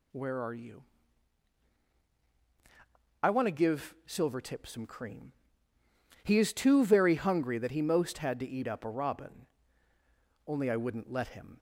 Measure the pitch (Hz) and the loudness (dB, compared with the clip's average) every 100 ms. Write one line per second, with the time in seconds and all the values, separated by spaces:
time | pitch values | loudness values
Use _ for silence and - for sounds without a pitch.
0 | _ 135 135 131 117 117 117 107 _ _ | _ -8 -6 -4 -4 -8 -12 -18 _ _
1 | _ _ _ _ _ _ _ _ _ _ | _ _ _ _ _ _ _ _ _ _
2 | _ _ _ _ _ _ - - - _ | _ _ _ _ _ _ -20 -20 -20 _
3 | _ _ 170 220 233 151 165 151 - - | _ _ 0 2 0 2 2 2 -6 -18
4 | - - 156 123 - 131 - 113 110 - | -12 -4 -2 -4 -10 -12 -12 -12 -12 -12
5 | 113 - 127 _ _ _ _ _ _ _ | -12 -12 -18 _ _ _ _ _ _ _
6 | _ - - 208 214 - 262 277 220 202 | _ -10 2 4 4 2 4 6 8 6
7 | 180 160 190 180 127 117 123 147 151 170 | 6 4 2 0 0 -2 -2 -2 2 2
8 | 170 - 151 123 127 131 120 107 113 117 | 0 -4 -4 -4 -6 -6 -6 -6 -6 -4
9 | 143 - - - - _ _ _ _ _ | -4 -6 -12 -18 -20 _ _ _ _ _
10 | _ _ _ _ - 147 135 113 120 117 | _ _ _ _ -6 -2 0 0 -2 -6
11 | - 127 127 - - 90 | -6 -6 -6 -10 -18 -20